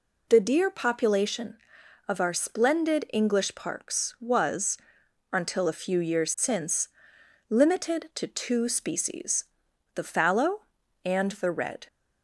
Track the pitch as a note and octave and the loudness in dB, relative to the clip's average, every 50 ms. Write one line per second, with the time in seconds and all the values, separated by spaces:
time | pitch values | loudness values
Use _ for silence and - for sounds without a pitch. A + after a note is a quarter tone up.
0 | _ _ _ _ _ _ A#3 A3+ F#3+ A3 C4 D#4+ F#4+ G4 - - - A#3+ A#3 - | _ _ _ _ _ _ 6 6 6 6 2 2 2 0 -2 -2 -2 -2 0 2
1 | C4 G#3+ G3+ G3 G3+ G#3 - - A3 G#3 - _ _ _ - - - - - _ | 0 2 2 2 0 -2 -4 -8 -10 -12 -14 _ _ _ -20 -20 -20 -20 -20 _
2 | _ - G3 F3+ F3+ F3 E3+ - - - _ G#3+ A#3 C4 D#4 E4+ D#4+ D#4+ D#4 D4+ | _ -6 -2 0 0 -2 0 -4 -6 -6 _ 2 4 4 4 2 2 2 0 0
3 | - - - A3 G#3+ G#3+ G3+ G3 G3 - - - - - - - - - - - | -2 -2 0 0 2 2 2 2 0 -2 -8 -10 -10 -10 -10 -10 -10 -6 -6 -4
4 | - - - _ A#3+ A#3 B3 A3 E3 C#3+ - F3+ - - - - _ - _ _ | -4 -6 -8 _ -2 0 2 2 2 2 0 -2 -4 -4 -4 -6 _ -20 _ _
5 | _ _ _ _ _ _ - F#3 F3 - - F#3 F#3 E3 D#3 - - - F#3 F3 | _ _ _ _ _ _ -4 -4 -4 -2 -2 0 0 0 -2 -4 -4 -2 0 0
6 | E3+ E3 E3 D#3+ D#3+ D#3+ - - - - A#3+ F3+ D3 D#3+ - - - - _ _ | 0 0 0 0 0 -2 -2 -4 -2 -2 -2 -2 -2 -4 -4 -4 -4 -6 _ _
7 | - - - - - - _ _ _ _ G#3+ A3+ C#4+ D#4+ F4+ F4+ - - E4 D#4+ | -20 -20 -20 -20 -20 -20 _ _ _ _ 4 4 6 6 4 0 -2 -4 -4 -4
8 | - - _ - - - _ - - - B3 A#3 A#3 A#3+ A#3+ - - E3 - - | -4 -8 _ -8 -8 -8 _ -10 -4 -2 -2 0 0 -2 -2 -4 -4 -4 -4 -4
9 | - - - - - - - - - _ _ _ _ _ _ _ _ _ _ - | -4 -6 -8 -8 -6 -4 -4 -4 -4 _ _ _ _ _ _ _ _ _ _ -8
10 | E3+ - - F#3 D#3+ E3+ F#3+ A3+ C#4 F4 G4+ G#4+ _ _ _ _ _ _ _ _ | -8 -4 0 2 2 4 4 4 2 0 0 -4 _ _ _ _ _ _ _ _
11 | _ F3+ F#3 F#3+ G3 G3 G3+ - - F3+ E3 C#3 B2+ - - - - - _ _ | _ -2 0 0 0 -2 -2 -2 -4 -2 -2 -2 -4 -4 -6 -12 -16 -20 _ _
12 | _ _ _ _ | _ _ _ _